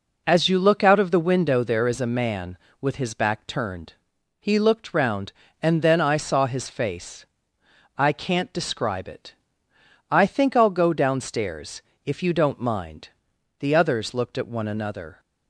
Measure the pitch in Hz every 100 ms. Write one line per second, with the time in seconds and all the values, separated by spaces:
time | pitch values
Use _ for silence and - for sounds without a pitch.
0 | _ _ - 170 - 185 196 208 196 202
1 | 185 180 160 185 151 127 123 113 123 123
2 | 120 120 120 101 90 90 _ _ 139 135
3 | 123 107 110 107 - 143 110 90 80 _
4 | _ _ _ _ - 208 214 220 - 165
5 | 127 101 98 _ _ _ 160 165 160 165
6 | 147 151 - 143 135 127 - - 113 87
7 | - - _ _ _ _ _ _ _ -
8 | 143 147 - 180 180 - - - 117 92
9 | 92 - - _ _ _ _ _ _ _
10 | _ 151 190 - 277 247 220 180 170 151
11 | 135 135 - 123 101 80 71 - _ _
12 | - 139 180 165 147 - 120 104 82 80
13 | - _ _ _ _ _ 143 151 160 117
14 | 104 123 120 - 113 117 107 107 104 104
15 | 80 - _ _